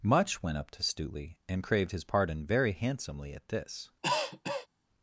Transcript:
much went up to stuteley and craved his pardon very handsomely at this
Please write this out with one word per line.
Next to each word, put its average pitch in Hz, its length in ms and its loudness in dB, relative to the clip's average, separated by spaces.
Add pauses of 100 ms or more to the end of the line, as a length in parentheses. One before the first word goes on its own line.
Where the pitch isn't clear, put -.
much 143 380 4
went 78 160 0
up 71 140 -4
to - 100 -8
stuteley 78 560 -4 (100)
and 92 140 0
craved 98 300 2
his 90 120 -4
pardon 80 400 2
very 110 280 2
handsomely 78 640 -4
at - 160 -14
this - 420 -6 (1120)